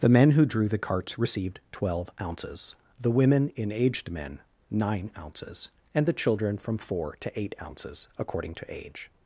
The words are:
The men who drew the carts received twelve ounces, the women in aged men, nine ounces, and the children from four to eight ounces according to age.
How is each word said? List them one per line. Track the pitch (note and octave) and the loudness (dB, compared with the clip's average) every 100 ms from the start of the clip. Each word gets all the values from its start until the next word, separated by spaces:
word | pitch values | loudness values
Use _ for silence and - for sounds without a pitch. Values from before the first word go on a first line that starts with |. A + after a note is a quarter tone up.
The | A#2+ | 8
men | B2 C#3+ | 8 8
who | D3 C#3+ | 6 4
drew | A2 G#2+ | 2 0
the | G#2+ | 0
carts | - F#2 - - | -2 -2 -2 -2
received | A#2 G#2+ F#2 - _ | 0 0 -4 -8 _
twelve | - G2 E2+ F2+ - | -4 -2 -2 -4 -8
ounces, | E2+ E2 - - - - _ _ | -8 -6 -8 -6 -8 -8 _ _
the | A#2+ | 0
women | A#2+ C3 C#3 C#3+ | 4 6 6 2
in | - G#2+ | -2 -4
aged | G#2+ C3 B2+ - | 2 2 0 -6
men, | E2 C#2+ D2 _ _ _ | -8 -8 -12 _ _ _
nine | G#2+ G#2 G#2 F#2 | -2 0 -2 -4
ounces, | - D#2 - - - - _ _ | -12 -10 -10 -8 -10 -10 _ _
and | D3+ D3 | 0 0
the | |
children | B2 - G#2+ G#2+ G#2 | 0 0 2 0 -2
from | - A2+ | -4 -6
four | - F2+ D2+ - | -4 -4 -4 -6
to | A#2 A#2 | -8 -6
eight | G2+ - | -8 -8
ounces | D2+ C2 D#2 C#2+ - - | -10 -8 -6 -6 -6 -6
according | - F2+ D#2+ | -6 -4 -6
to | D#2+ - | -10 -10
age. | D2+ - - - _ | -12 -12 -16 -18 _